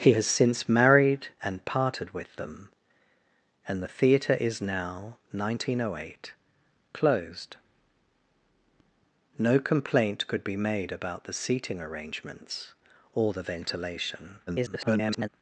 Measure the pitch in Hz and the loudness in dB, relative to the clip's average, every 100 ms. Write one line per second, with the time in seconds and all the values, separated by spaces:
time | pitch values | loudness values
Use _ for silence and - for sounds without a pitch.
0 | 135 107 104 - 120 120 - 117 127 139 | 6 6 2 4 4 4 0 6 8 8
1 | 139 139 - _ 104 92 - 131 131 - | 6 0 -6 _ -8 -6 -4 0 0 -2
2 | 90 92 92 - - 80 98 _ _ _ | -8 -8 -10 -10 -10 -12 -18 _ _ _
3 | _ _ _ _ _ _ - 95 90 - | _ _ _ _ _ _ -6 -4 -4 2
4 | 131 135 - 131 117 113 98 95 90 90 | 6 6 4 2 0 -2 -4 -4 -6 -8
5 | 107 117 _ 101 104 117 - 123 113 80 | -14 -16 _ -4 -2 -2 -2 0 -2 -4
6 | 90 - - - _ _ _ _ _ - | -10 -14 -20 -20 _ _ _ _ _ 2
7 | 151 113 85 87 - - _ _ _ _ | 4 4 -2 -14 -16 -20 _ _ _ _
8 | _ _ _ _ _ _ _ _ _ _ | _ _ _ _ _ _ _ _ _ _
9 | _ _ _ - 113 135 - 156 - 131 | _ _ _ 0 4 4 4 0 2 2
10 | 107 98 - 107 - 98 107 107 90 85 | 2 -2 -4 -4 -4 -2 -2 -2 -4 -6
11 | 90 90 - - - 127 - 92 80 78 | -8 -8 -10 -8 -2 -2 -2 -8 -8 -10
12 | 76 - 147 - - - - _ _ _ | -10 -12 -12 -16 -14 -14 -14 _ _ _
13 | _ 120 107 92 90 85 - 87 87 85 | _ -2 0 -2 -6 -6 -6 -6 -6 -6
14 | - - 85 101 - 156 123 - - 107 | -8 -8 -16 -14 -6 -4 -2 -4 0 2
15 | 107 107 110 _ | 0 -2 -6 _